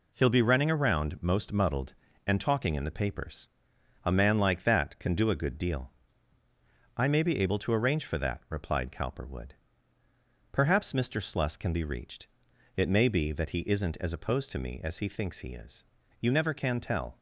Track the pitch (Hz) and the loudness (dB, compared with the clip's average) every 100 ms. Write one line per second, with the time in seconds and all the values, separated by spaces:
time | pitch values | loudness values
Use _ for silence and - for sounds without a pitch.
0 | _ - 131 123 113 127 151 156 139 80 | _ 2 4 6 4 4 2 2 2 2
1 | 76 78 85 98 - 101 92 69 67 - | 0 -2 0 0 2 2 2 0 -6 -14
2 | _ _ - 98 - 139 - 76 76 - | _ _ 0 0 2 0 0 0 -2 -2
3 | 104 - - - - _ _ _ _ _ | -4 -4 -10 -12 -16 _ _ _ _ _
4 | - 92 101 107 98 92 - 104 71 - | 2 4 4 4 2 2 2 2 0 -4
5 | 80 87 110 82 73 71 90 73 65 _ | -2 2 2 0 -2 -2 -4 -4 -8 _
6 | _ _ _ _ _ _ _ _ _ - | _ _ _ _ _ _ _ _ _ -2
7 | 135 151 165 117 92 101 - 113 123 151 | 2 2 2 2 2 2 2 2 2 0
8 | - 76 67 60 _ 76 - 71 64 - | -2 -2 -2 -4 _ -8 -2 -2 -2 -6
9 | 64 - 64 64 65 - _ _ _ _ | -6 -6 -12 -10 -12 -18 _ _ _ _
10 | _ _ _ _ _ - 139 196 - - | _ _ _ _ _ 0 2 2 2 -2
11 | - 110 - 95 78 - 90 82 76 62 | -2 -4 -4 0 0 0 -2 -2 -2 -6
12 | - - - _ _ _ _ - 87 101 | -8 -18 -20 _ _ _ _ -2 2 4
13 | 123 95 76 73 80 85 - 101 92 - | 4 2 0 -2 -2 -2 0 0 0 -2
14 | 85 82 - 131 - 73 64 62 80 - | -4 -4 -2 -2 -2 -6 -6 -6 -6 -4
15 | 101 - 95 - 64 60 55 - _ _ | -6 -4 -6 -6 -10 -12 -14 -18 _ _
16 | _ _ 117 143 160 143 131 120 - 101 | _ _ 0 2 0 -2 -2 -4 -2 -4
17 | 62 - | -4 -10